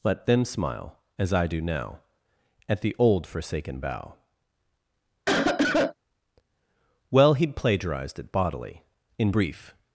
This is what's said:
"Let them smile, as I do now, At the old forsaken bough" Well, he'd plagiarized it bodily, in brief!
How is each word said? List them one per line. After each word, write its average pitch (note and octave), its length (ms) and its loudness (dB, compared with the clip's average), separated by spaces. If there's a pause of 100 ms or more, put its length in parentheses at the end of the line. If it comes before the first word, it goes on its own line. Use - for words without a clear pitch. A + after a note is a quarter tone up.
"Let G2 220 -2
them A#2+ 200 2
smile, B1+ 540 -6 (200)
as F#2 120 0
I F2+ 140 2
do E2 160 -2
now, C#2+ 380 -4 (680)
At G#2 140 -2
the G#2+ 160 -2
old G#2 300 4
forsaken D2 540 -8
bough" A#1+ 340 -8 (3000)
Well, C#3 240 6
he'd C#3+ 220 -2
plagiarized E2 640 -2
it B1 120 -14
bodily, C#2 520 -4 (340)
in G#2 140 2
brief! G2 460 -2 (200)